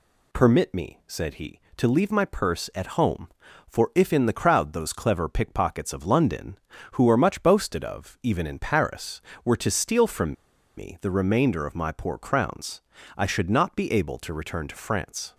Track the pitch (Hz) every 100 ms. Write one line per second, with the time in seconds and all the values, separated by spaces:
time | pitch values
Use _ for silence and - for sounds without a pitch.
0 | _ _ _ - 123 127 - 92 73 -
1 | _ - 80 - 76 - _ - 120 139
2 | 202 214 196 - 95 85 - 95 92 -
3 | 131 64 - _ - - _ - 113 170
4 | 185 156 117 - 170 147 76 82 78 -
5 | 117 90 80 - 113 - 90 - 73 67
6 | 78 139 139 76 - 98 _ - - -
7 | 120 113 180 - 160 202 - 80 60 50
8 | - - 123 90 78 69 - 151 131 -
9 | - - - - - 117 - - - 233
10 | 226 - 82 67 _ _ _ - 98 87
11 | 101 95 95 110 139 85 73 85 80 -
12 | - 71 - 135 92 - - - _ -
13 | - - 101 - 87 120 175 - 196 110
14 | 73 65 - 78 - 87 73 - - 101
15 | - - -